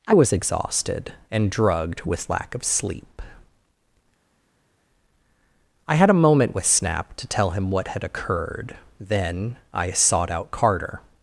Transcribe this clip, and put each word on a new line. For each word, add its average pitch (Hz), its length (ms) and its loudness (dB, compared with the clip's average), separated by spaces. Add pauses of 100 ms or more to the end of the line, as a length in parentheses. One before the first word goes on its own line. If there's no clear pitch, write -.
I 214 100 6
was 160 200 6
exhausted - 800 -4 (180)
and 107 200 0
drugged 85 520 0
with - 260 -6
lack - 260 -4
of 123 80 -8
sleep. - 580 -6 (2750)
I - 80 0
had 190 140 8
a 208 40 6
moment 151 420 6
with 95 100 -4
Snap - 520 -2
to - 100 -10
tell 98 240 0
him 95 200 -2
what 92 180 -2
had - 140 -6
occurred. - 760 -6 (240)
Then 98 560 -2 (160)
I 87 180 -2
sought 87 380 0
out 85 220 -6
Carter. 95 500 0 (220)